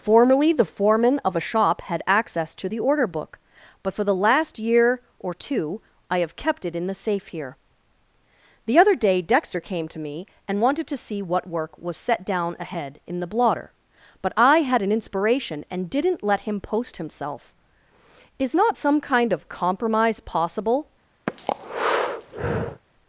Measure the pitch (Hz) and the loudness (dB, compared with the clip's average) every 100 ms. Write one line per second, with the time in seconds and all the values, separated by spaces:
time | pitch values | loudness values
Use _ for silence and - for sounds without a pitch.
0 | - 226 247 269 311 311 196 - 202 220 | 6 6 8 6 4 2 0 2 2 4
1 | 233 285 196 175 - 226 185 170 - 170 | 4 2 0 -2 -2 2 2 0 -4 -4
2 | - 202 226 170 160 - 185 226 254 302 | 2 0 0 -6 -6 -6 -6 -2 0 0
3 | 214 160 143 - _ _ - _ 190 - | 0 -4 -10 -16 _ _ -20 _ -8 -2
4 | 202 185 208 277 320 - 220 233 233 247 | 0 2 4 2 0 -4 2 4 4 0
5 | _ _ 185 170 - 262 151 208 _ _ | _ _ -8 -8 -4 -2 -2 -6 _ _
6 | _ 180 165 - 311 302 175 170 180 196 | _ -2 -2 -2 -4 -4 -6 -4 -6 -4
7 | - 202 - 165 135 143 _ _ _ _ | -2 -4 -4 -10 -10 -12 _ _ _ _
8 | _ _ _ _ _ _ - 277 392 294 | _ _ _ _ _ _ 2 6 6 4
9 | 208 185 165 254 - 175 - 180 160 156 | 2 2 2 0 2 -8 -4 -6 -6 -8
10 | 151 147 196 _ - 202 240 285 311 277 | -8 -8 -12 _ -4 2 2 0 -4 -6
11 | - 202 180 175 - 165 156 - 170 160 | -4 -6 -2 -2 -2 -6 -6 -8 -8 -6
12 | - 233 185 185 170 175 170 180 143 147 | -2 -2 -2 -2 -2 -6 -8 -8 -8 -14
13 | - 180 175 214 240 143 - _ _ _ | -8 -6 -4 0 2 0 -6 _ _ _
14 | - _ 190 - 254 320 269 247 196 220 | -20 _ -4 2 4 4 2 0 2 0
15 | - 196 208 269 - 151 - 180 180 269 | -2 -2 0 0 -2 -10 -8 -6 -2 0
16 | 349 349 202 196 - 208 - 214 240 - | 0 0 0 0 -2 -6 -4 -4 -4 -8
17 | 156 - 147 139 - _ _ _ _ _ | -10 -8 -8 -10 -16 _ _ _ _ _
18 | _ - _ _ 262 330 453 - 294 294 | _ -20 _ _ 0 2 2 2 2 0
19 | - 247 240 165 - - 180 190 226 220 | 2 0 2 0 -4 -2 -2 0 0 2
20 | 226 220 - 165 170 - 208 262 311 _ | 2 0 -4 -2 0 -2 0 -2 -2 _
21 | _ _ - - - - - - - - | _ _ -10 -6 -6 -6 -8 -4 0 0
22 | - - - - - - - - _ _ | -2 -6 -12 -6 -4 -2 -4 -10 _ _